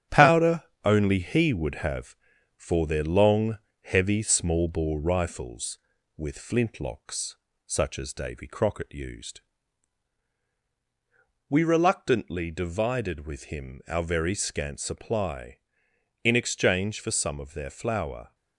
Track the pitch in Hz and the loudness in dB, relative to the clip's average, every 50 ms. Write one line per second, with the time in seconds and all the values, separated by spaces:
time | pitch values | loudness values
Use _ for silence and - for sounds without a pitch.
0 | _ _ - - 147 165 170 165 165 165 165 165 _ _ _ _ - 101 107 104 | _ _ 6 8 8 8 8 6 4 4 2 0 _ _ _ _ 2 4 4 4
1 | 101 98 98 95 87 - - 160 170 160 117 85 78 73 69 - - 80 67 64 | 4 4 2 0 0 0 2 2 2 2 0 0 -2 -4 -4 -4 -4 -4 -4 -4
2 | - - - _ _ _ _ _ _ _ _ _ - - 90 82 80 76 78 76 | -10 -12 -20 _ _ _ _ _ _ _ _ _ -4 0 2 2 2 2 0 -2
3 | 76 80 87 98 104 107 104 107 110 113 110 - _ _ _ _ _ - - 95 | 0 2 4 6 6 6 6 4 0 -2 -4 -8 _ _ _ _ _ 0 2 2
4 | 92 98 104 107 104 - - - - 85 82 82 85 82 80 82 80 78 78 76 | 2 4 0 0 2 0 0 0 2 0 2 2 2 0 0 -2 -2 -2 -2 -2
5 | 73 85 90 90 87 82 - - 65 62 58 57 - - - _ _ _ _ _ | 0 0 0 0 0 -2 -4 -10 -10 -10 -10 -10 -10 -10 -10 _ _ _ _ _
6 | _ _ _ - 76 73 67 - - - 110 120 120 110 - - 69 62 57 - | _ _ _ -8 -8 -8 -8 -10 -8 -2 0 0 0 0 -4 -8 -8 -8 -8 -10
7 | _ - - - - - - _ _ _ _ _ _ - - - 76 71 - - | _ -12 -10 -10 -10 -10 -12 _ _ _ _ _ _ -6 -2 -2 -2 -2 -4 -10
8 | 67 67 - - 71 64 60 - - 64 - - 110 104 - - - _ - 71 | -10 -10 -10 -10 -10 -10 -10 -12 -16 -16 -2 0 0 0 0 -4 -12 _ -10 -12
9 | 67 64 60 57 - - - - _ _ _ _ _ _ _ _ _ _ _ _ | -10 -10 -12 -14 -14 -16 -16 -18 _ _ _ _ _ _ _ _ _ _ _ _
10 | _ _ _ _ _ _ _ _ _ _ _ _ _ _ _ _ _ _ _ _ | _ _ _ _ _ _ _ _ _ _ _ _ _ _ _ _ _ _ _ _
11 | _ _ _ _ _ _ _ _ _ _ 143 156 165 160 165 160 170 180 185 - | _ _ _ _ _ _ _ _ _ _ 2 2 4 4 4 4 4 4 2 0
12 | _ - 131 107 - _ 87 90 85 85 80 78 90 85 85 104 110 117 127 127 | _ 0 0 0 0 _ -6 -6 -6 -6 -4 -4 -6 -4 -2 -2 -2 0 -2 -2
13 | 107 92 82 71 69 78 73 - - - 85 73 67 65 65 67 - - 78 85 | -4 -4 -6 -8 -8 -12 -12 -12 -10 -10 -10 -10 -10 -12 -16 -16 -12 -4 -4 -4
14 | 85 82 87 82 80 87 101 - - - - - 73 71 69 - - - 80 _ | -2 0 -2 0 0 -2 -2 -2 -6 -6 -4 -6 -6 -6 -8 -10 -8 -8 -8 _
15 | - - 117 107 98 85 71 64 60 60 - _ _ _ _ _ _ _ _ _ | -6 -4 -2 -2 -2 -4 -6 -8 -12 -16 -20 _ _ _ _ _ _ _ _ _
16 | _ _ _ _ _ 117 117 120 - - - - - 113 92 92 98 107 107 - | _ _ _ _ _ 2 2 2 0 -2 -4 2 2 2 2 2 0 -4 -6 -6
17 | - 110 - - - 80 73 71 69 67 - 80 71 69 - - - 117 113 104 | -8 -6 -4 -4 -4 -4 -6 -6 -12 -12 -10 -10 -10 -10 -12 -8 -6 -4 -4 -2
18 | 82 71 62 58 57 - _ _ _ _ _ | -4 -6 -8 -12 -14 -18 _ _ _ _ _